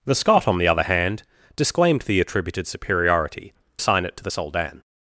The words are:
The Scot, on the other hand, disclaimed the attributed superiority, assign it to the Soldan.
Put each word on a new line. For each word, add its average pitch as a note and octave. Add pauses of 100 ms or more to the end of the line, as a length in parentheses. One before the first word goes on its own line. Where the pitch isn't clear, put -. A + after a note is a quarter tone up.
The C3+
Scot, -
on G2
the F2
other E2
hand, F2+ (340)
disclaimed E3
the G2
attributed F2
superiority, F2 (220)
assign F#2+
it -
to -
the -
Soldan. E2 (200)